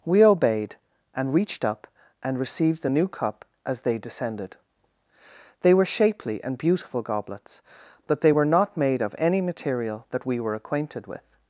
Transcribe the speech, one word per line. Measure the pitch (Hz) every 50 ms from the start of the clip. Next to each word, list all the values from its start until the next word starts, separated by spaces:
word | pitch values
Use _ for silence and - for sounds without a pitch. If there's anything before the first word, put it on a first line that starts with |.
| _
We | 165 180 202 214
obeyed, | 214 202 165 151 117 113 107 107 104 - _ _ _ _ _ _ _ _
and | 131 135 135 135
reached | 160 208 - - - 131
up | 110 107 _ - _ _ _ _ _ _ _ -
and | 135 131 127
received | 131 - - - 165 160 160 160 -
the |
new | - 135 151 175
cup | 190 - - 123 107 - _ - _ _ _ _
as | - 131 120
they | _ 127 117
descended. | 113 - 120 - - 135 117 110 104 98 95 - _ _ _ _ _ _ _ _ _ _ _ _ _ - - - - - - _ _
They | - 180 185
were | 190 190
shapely | - - - 220 220 214 - - 117 107 - -
and | 131 131
beautiful | 127 - 165 180 180 - - - 123
goblets, | 110 - 107 107 101 - 98 101 _ - - - _ _ - - - - - _ _
but | - 151 147
they | - 156
were | 147 151 147
not | 151 160 175 202 - _
made | 160 143 135 131 120
of | 113 104 - -
any | 160 170 185 196
material | 185 180 170 - - 147 127 123 117 110 107 107 - _
that | - 127 -
we | 131 123 120
were | 113 110 107
acquainted | 110 _ - 151 147 151 147 - 120 101
with. | - - - _ _ _ _ _